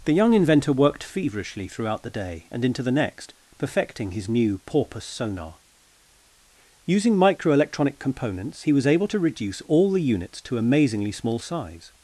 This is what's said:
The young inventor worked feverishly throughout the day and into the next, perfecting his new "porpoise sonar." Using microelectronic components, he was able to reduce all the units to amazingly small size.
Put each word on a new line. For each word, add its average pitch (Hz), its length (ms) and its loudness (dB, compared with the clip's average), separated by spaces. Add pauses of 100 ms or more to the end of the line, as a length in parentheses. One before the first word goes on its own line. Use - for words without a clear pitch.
The 151 80 2
young 214 200 4
inventor 156 400 4
worked 139 300 2
feverishly 104 640 -6
throughout 110 340 -6
the 117 80 -12
day 90 400 -8
and 120 160 -2
into 127 160 0
the 123 100 0
next, - 440 -2 (240)
perfecting 131 540 -4
his 95 140 -6
new 113 380 2
"porpoise - 400 -2
sonar." 92 520 -8 (1300)
Using 208 300 2
microelectronic 151 840 2
components, 120 640 -6
he 151 100 0
was 139 160 4
able 170 200 2
to 214 120 -2
reduce 113 420 -2
all 180 300 2
the 190 100 0
units 107 400 -2
to - 140 -6
amazingly 113 560 2
small 117 260 -4
size. 95 540 -10 (120)